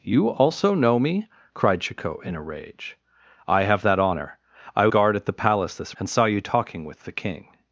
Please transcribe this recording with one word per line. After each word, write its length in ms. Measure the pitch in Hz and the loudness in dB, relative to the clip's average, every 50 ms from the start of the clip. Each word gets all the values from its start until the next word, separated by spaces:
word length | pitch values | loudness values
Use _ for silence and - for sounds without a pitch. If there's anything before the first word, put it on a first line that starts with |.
"You 280 | _ - 104 139 196 226 | _ 0 2 2 2 0
also 440 | 214 - 131 156 156 - - 202 202 | 2 2 2 2 2 0 0 0 2
know 260 | 175 127 117 120 120 | 2 2 4 4 2
me?" 280 | 131 156 175 202 220 _ _ _ _ _ _ | 0 0 -2 -4 -6 _ _ _ _ _ _
cried 280 | - - 107 95 85 | 0 2 2 2 0
Chicot 420 | - - - - - 85 78 - - | -4 -8 -8 -6 -8 -8 -8 -6 -8
in 120 | 92 90 | -8 -8
a 60 | 78 | -8
rage. 560 | 76 78 76 73 - - - - - - - _ _ _ _ _ _ _ _ _ _ | -8 -10 -10 -12 -12 -16 -18 -18 -18 -20 -20 _ _ _ _ _ _ _ _ _ _
"I 160 | - 95 98 98 | 0 2 2 4
have 180 | 101 104 95 - | 2 2 4 4
that 160 | 104 95 95 | 2 4 4
honor; 400 | 95 95 90 78 71 71 - _ _ _ _ - - - _ | 2 2 0 -2 -6 -10 -14 _ _ _ _ -20 -20 -4 _
I 120 | - 104 | 2 2
guard 300 | 110 - 107 104 107 104 | 4 6 4 4 4 2
at 80 | 101 - | 0 -4
the 80 | - | -6
palace 440 | 95 - - 107 107 101 90 85 - | -8 0 0 2 2 2 -2 -4 -6
this 200 | - - - - - | -12 -14 -14 -10 -10
and 100 | 98 92 | -8 -2
saw 160 | - 123 113 | 0 2 2
you 160 | 110 104 101 | 2 2 -2
talking 440 | - - - 120 110 - - 87 78 | -2 0 -2 -2 -2 -2 -10 -12 -12
with 200 | 76 76 _ - | -14 -16 _ -18
the 80 | 92 | -14
king." 360 | - - - 104 85 73 67 _ _ _ _ _ | -14 -8 -8 -8 -8 -8 -14 _ _ _ _ _